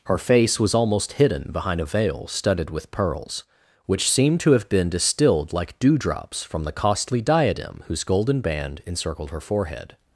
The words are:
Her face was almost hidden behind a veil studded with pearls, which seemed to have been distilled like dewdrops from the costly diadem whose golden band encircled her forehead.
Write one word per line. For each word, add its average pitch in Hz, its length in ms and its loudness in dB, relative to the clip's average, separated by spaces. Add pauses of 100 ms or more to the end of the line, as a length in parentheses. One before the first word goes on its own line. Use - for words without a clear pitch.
Her 95 120 2
face 120 420 4
was 107 140 4
almost 107 400 0
hidden 127 380 0
behind 87 280 -4
a 82 60 -2
veil 95 420 -2
studded 87 420 -2
with 78 220 -8
pearls, - 520 -4 (420)
which - 240 0
seemed 151 320 2
to 160 100 6
have 123 180 4
been 92 200 2
distilled 87 640 2
like 87 260 -6
dewdrops 123 640 0
from 80 200 -6
the - 80 -4
costly 107 500 0
diadem 135 680 0
whose - 160 -4
golden 113 380 2
band 73 440 -4
encircled 80 460 -6
her 80 100 -8
forehead. 95 540 -4 (200)